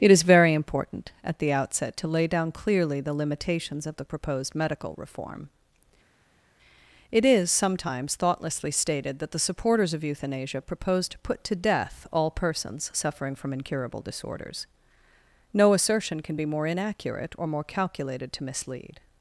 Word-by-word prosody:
It 210 - +9
is 190 -4 +11
very 170 -3 +9
important, 145 -2 -4
at 165 - -4
the 150 -2 +1
outset, 135 -1 -1
to 170 - -4
lay 165 +1 +2
down 165 -1 0
clearly 170 -8 0
the 145 +2 -4
limitations 150 +1 -3
of 155 0 -8
the 135 - -9
proposed 140 -3 -5
medical 155 - -3
reform. - - -12 1.6
It 225 +2 +5
is, 225 -10 +6
sometimes, 165 -9 +1
thoughtlessly 165 -4 -1
stated 140 -2 0
that 155 - -6
the 165 - -6
supporters 195 +2 +2
of 160 -1 -4
euthanasia 140 -2 -5
propose 185 +3 -1
to - - -14
put - - -6
to 215 - -1
death 205 +2 -1
all 160 -1 +2
persons 160 -3 -3
suffering 140 -3 -3
from 135 +2 -7
incurable 135 -2 -6
disorders; - - -9 0.9
no 205 -1 +8
assertion 195 -3 +2
can 155 0 -7
be 155 0 -3
more 150 0 -2
inaccurate 185 -1 -4
or 170 - -4
more 150 -2 -3
calculated 140 -8 -5
to - - -6
mislead. 130 -1 -8
155 Hz, 155 wpm, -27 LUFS, 140-175 Hz, 1.6 s, is